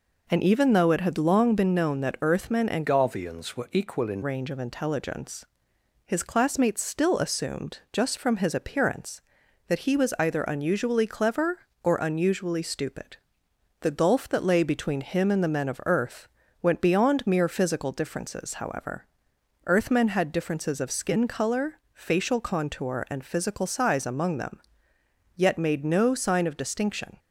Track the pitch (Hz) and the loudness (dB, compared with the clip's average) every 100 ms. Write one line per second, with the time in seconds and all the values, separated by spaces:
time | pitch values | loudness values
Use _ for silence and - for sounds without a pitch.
0 | _ _ _ 175 180 226 277 202 170 156 | _ _ _ 2 4 4 6 6 6 4
1 | 175 151 156 202 240 208 190 180 160 139 | 0 0 4 4 4 2 2 2 0 0
2 | 131 - 156 175 - 226 226 160 147 139 | -4 -2 0 0 0 -2 0 -2 2 2
3 | 131 101 87 82 82 - - 190 196 - | 2 0 -8 -10 -10 -10 -2 -2 -2 -2
4 | 113 98 139 131 131 135 123 - 151 139 | -2 -2 -4 -4 -6 -6 -8 -4 -4 -2
5 | - - 139 - - _ _ _ _ _ | -4 -8 -10 -14 -18 _ _ _ _ _
6 | _ 175 - 233 262 - 240 - - - | _ -4 -2 0 0 2 0 0 -8 0
7 | 320 - - - - - - - _ - | 2 2 0 -2 -6 -6 -8 -12 _ -2
8 | 254 - 247 208 180 135 - 277 233 - | -2 -2 -2 0 0 -2 -4 -2 -2 -2
9 | - - _ _ _ _ _ 170 - 277 | -12 -18 _ _ _ _ _ -2 0 2
10 | 254 - 160 156 - 147 147 202 240 233 | 0 0 0 0 -2 -2 -2 0 0 0
11 | 220 - 220 233 330 359 _ _ 175 170 | 0 0 0 2 -2 -2 _ _ 0 0
12 | 160 160 180 185 180 170 170 - 135 - | 0 0 0 0 -2 -4 -4 -6 -6 -6
13 | - - _ _ _ _ _ _ 165 147 | -16 -20 _ _ _ _ _ _ -2 4
14 | 165 262 - 262 185 175 156 143 - 139 | 4 4 2 0 4 4 4 -2 -2 -4
15 | 131 180 190 202 170 151 139 123 - 170 | -2 0 2 4 2 0 -2 -2 0 0
16 | 120 - - _ _ _ 175 165 180 185 | 0 -8 -20 _ _ _ 0 4 4 6
17 | 254 285 - 180 170 - 180 156 135 - | 4 4 2 2 2 2 0 0 -4 -4
18 | 156 - - - - - - - - - | -6 -6 -8 -10 -10 -8 -8 -8 -8 -10
19 | _ _ _ _ _ _ - 190 - 247 | _ _ _ _ _ _ 2 2 4 2
20 | 226 196 156 170 - 160 - 139 131 - | 2 2 0 -2 -4 -4 -4 -4 -4 -4
21 | - 180 233 - 220 247 294 - _ - | 0 0 0 0 -2 0 -4 -8 _ -20
22 | - 175 - 240 - 175 151 - 131 127 | 0 0 2 -2 0 -2 -2 -4 -4 -4
23 | - 139 - - 180 - 185 - 247 139 | -6 -8 -4 -4 -4 -4 -6 0 0 0
24 | 135 131 180 147 - - _ _ _ _ | -2 -2 -2 -2 -6 -10 _ _ _ _
25 | _ _ _ - 180 - 160 147 151 175 | _ _ _ 0 0 2 0 0 0 2
26 | 233 254 - 180 170 147 - - 208 - | 2 0 0 0 0 -4 -8 -2 -2 -4
27 | - - _ | -12 -16 _